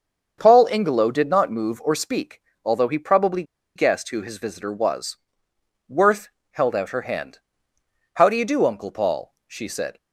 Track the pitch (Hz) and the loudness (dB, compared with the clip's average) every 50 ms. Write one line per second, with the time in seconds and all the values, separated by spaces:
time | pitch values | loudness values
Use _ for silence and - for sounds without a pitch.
0 | _ _ _ _ _ _ _ _ - 214 240 247 233 - 214 214 208 156 131 117 | _ _ _ _ _ _ _ _ 6 8 8 8 6 4 0 -2 -2 0 2 2
1 | 107 117 131 147 151 143 180 196 170 - 113 113 110 110 117 117 - 151 156 - | 2 2 2 0 0 2 2 0 0 0 -4 -4 -4 -4 -6 -4 -2 -2 -2 -2
2 | - _ 254 - - _ - _ _ _ _ _ _ 110 113 113 123 120 147 151 | -4 _ -6 -6 -6 _ -16 _ _ _ _ _ _ -4 0 0 0 -2 -2 -8
3 | 151 - 196 196 196 190 180 180 165 _ _ _ _ _ _ - 151 127 98 - | 0 2 2 2 2 0 -2 -4 -10 _ _ _ _ _ _ 0 0 0 0 0
4 | - - 127 110 95 117 110 101 - 107 90 87 98 104 104 104 117 95 69 64 | -4 -10 -10 -10 -10 -10 -12 -10 -10 -10 -10 -8 -10 -10 -4 -2 -2 -2 -2 -4
5 | - - - _ _ _ _ _ _ _ _ _ _ _ _ _ _ _ 127 151 | -10 -14 -16 _ _ _ _ _ _ _ _ _ _ _ _ _ _ _ -2 2
6 | 196 208 214 208 - - _ _ _ _ _ - 139 123 110 101 95 - - 127 | 2 2 2 0 -8 -20 _ _ _ _ _ -2 -2 0 0 -4 -6 -4 -8 -8
7 | - 127 107 82 71 67 - _ _ _ _ _ _ _ _ _ _ _ _ _ | -6 -6 -8 -8 -8 -12 -18 _ _ _ _ _ _ _ _ _ _ _ _ _
8 | _ _ _ - 170 196 220 233 240 208 294 285 180 123 107 98 101 95 - - | _ _ _ 2 4 4 4 -2 -2 -2 0 0 0 0 0 -4 -12 -12 -6 -2
9 | 104 92 78 65 - _ _ _ _ _ - - 113 95 - - 82 67 - _ | -2 0 -2 -2 -6 _ _ _ _ _ -14 -12 -12 -10 -8 -8 -8 -8 -10 _
10 | _ _ | _ _